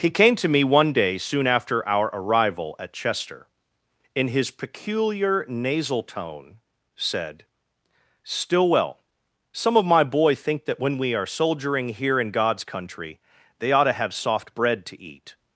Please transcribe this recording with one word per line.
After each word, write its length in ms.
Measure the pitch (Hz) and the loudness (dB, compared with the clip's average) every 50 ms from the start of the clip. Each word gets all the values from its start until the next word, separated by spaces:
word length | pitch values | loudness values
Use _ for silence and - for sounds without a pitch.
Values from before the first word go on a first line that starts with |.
He 80 | - 165 | 0 0
came 260 | 165 - 208 233 247 | 4 6 6 6 6
to 100 | - - | 4 0
me 160 | 170 147 143 139 | 2 2 4 4
one 300 | 131 139 147 156 156 139 | 6 6 6 6 6 4
day 260 | 127 101 92 95 92 | 2 2 2 0 -4
soon 260 | - - - 143 135 | -6 -4 -2 0 2
after 420 | 127 123 120 - - 123 117 - | 2 2 0 0 -2 -4 -4 -2
our 200 | 101 104 104 107 | 0 0 0 0
arrival 680 | 107 - 101 92 101 110 113 113 104 85 87 80 78 - - | 0 -4 -6 -2 2 2 2 2 2 -2 -4 -8 -8 -8 -12
at 120 | 92 - | -14 -14
Chester, 540 | - - - 120 107 - - - 69 64 - _ _ _ _ _ _ _ _ _ _ _ _ _ _ | -12 -6 -6 -4 -4 -4 -8 -12 -14 -20 -20 _ _ _ _ _ _ _ _ _ _ _ _ _ _
in 140 | 135 131 127 | -4 -4 0
his 200 | 117 135 123 - | 0 -2 -2 -2
peculiar 960 | - - - 135 - - - 208 214 220 220 214 208 196 196 196 196 196 - | -6 -12 -14 -14 -14 -14 -10 -6 -4 -2 -2 -2 -2 -2 -2 -2 -2 -2 -4
nasal 540 | - 127 117 123 131 143 160 151 127 135 117 | -6 -8 -6 -4 -2 -2 -4 -2 -2 -4 -4
tone 540 | 107 - - 104 87 82 76 73 67 69 95 110 _ _ _ _ _ _ _ | -6 -6 -10 -10 -10 -10 -12 -14 -16 -20 -20 -20 _ _ _ _ _ _ _
said: 500 | - - - - 95 82 78 76 82 _ _ _ _ _ _ _ _ _ _ _ _ _ _ _ _ _ | -8 -6 -6 -4 -6 -6 -8 -12 -18 _ _ _ _ _ _ _ _ _ _ _ _ _ _ _ _ _
"Stillwell, 760 | - - - - - 175 180 185 175 165 123 87 71 65 _ _ _ _ _ _ _ _ _ _ _ | -10 -8 -8 -4 0 2 2 4 4 4 4 2 0 -6 _ _ _ _ _ _ _ _ _ _ _
some 260 | _ - - 233 233 | _ -2 -2 4 4
of 80 | 226 190 | 4 6
my 180 | 180 170 160 147 | 6 6 6 6
boy 300 | 131 135 147 160 151 139 | 4 2 4 4 4 2
think 320 | - - 151 156 147 _ | 2 -2 -4 -4 -4 _
that 140 | - 123 - | -6 -6 -2
when 180 | 131 139 143 | -2 -4 -2
we 160 | 131 135 127 117 | -2 -2 -2 -2
are 140 | 104 95 | -2 -4
soldiering 640 | - - - 160 160 160 143 131 143 143 135 123 120 | -4 -2 -2 -2 -2 -2 -4 -4 -4 -4 -4 -4 -6
here 300 | 107 104 135 135 131 131 | -8 -4 -2 0 0 0
in 120 | 117 107 | -2 -2
'God's 320 | 95 113 110 110 110 98 - | 0 0 2 2 0 -2 -8
Country,' 560 | - - 95 90 87 - - 82 78 78 _ _ _ _ _ _ _ _ _ | -10 -10 -10 -10 -12 -14 -14 -14 -14 -14 _ _ _ _ _ _ _ _ _
they 120 | 113 127 | -2 2
ought 120 | 139 139 143 | 2 4 4
to 100 | 135 - | 2 2
have 180 | - 117 98 | 0 -4 -4
soft 440 | - - - 127 110 107 - - _ | -4 -6 -4 -2 -2 -2 -4 -8 _
bread 320 | 117 117 120 117 98 - | -2 0 0 0 -2 -6
to 120 | - - - | -18 -18 -16
eat. 360 | 98 82 71 71 _ - - _ _ _ _ | -18 -20 -20 -20 _ -20 -20 _ _ _ _